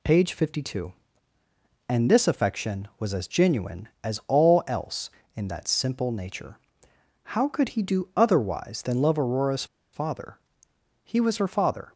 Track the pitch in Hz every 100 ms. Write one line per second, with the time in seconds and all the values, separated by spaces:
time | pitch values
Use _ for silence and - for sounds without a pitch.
0 | - 165 180 - 156 156 139 101 87 -
1 | _ _ _ _ _ _ _ _ - 120
2 | 117 233 - - 104 - 110 98 101 _
3 | 107 98 - - 180 127 87 92 107 _
4 | 113 107 - 143 165 170 - 113 - -
5 | - _ _ - 98 82 - - 131 131
6 | 127 110 92 - - - _ _ _ _
7 | _ _ - 208 285 - 269 - 190 190
8 | - - 226 165 101 82 - 113 - 123
9 | 147 156 123 127 139 135 - _ _ -
10 | 151 131 - - _ _ _ _ _ _
11 | _ 233 226 214 190 - 170 - -